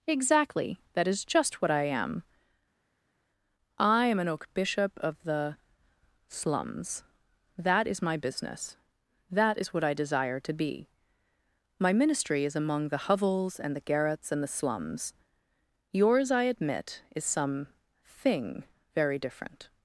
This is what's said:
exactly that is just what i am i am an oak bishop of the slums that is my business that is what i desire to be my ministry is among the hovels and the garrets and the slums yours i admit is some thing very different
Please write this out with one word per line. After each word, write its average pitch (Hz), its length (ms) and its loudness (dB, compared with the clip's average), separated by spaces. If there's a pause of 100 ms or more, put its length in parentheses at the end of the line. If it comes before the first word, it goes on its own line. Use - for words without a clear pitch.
exactly 285 720 2 (140)
that 175 140 2
is 196 160 0
just - 380 2
what 165 100 2
i 147 120 4
am 139 400 -2 (1500)
i 226 300 6
am 208 120 2
an 175 80 0
oak 156 260 -4
bishop 196 440 0
of 156 260 -4
the 151 340 -2 (720)
slums - 760 -6 (540)
that 185 300 2
is - 140 -4
my 160 160 0
business - 600 -6 (520)
that 214 280 2
is - 160 -6
what 165 100 0
i 147 100 2
desire 135 460 -2
to 156 140 -6
be 156 340 -4 (920)
my 185 160 4
ministry 220 520 2
is 147 100 -4
among 151 320 0
the 143 180 -4
hovels 190 540 0
and 143 160 -4
the 143 60 -6
garrets 151 500 0
and 147 100 0
the 143 60 -2
slums 82 680 -6 (760)
yours 240 400 4
i 247 120 2
admit 151 600 -4 (120)
is 156 100 -6
some 139 420 -2 (360)
thing - 600 -2 (300)
very 143 260 0
different - 500 -10 (160)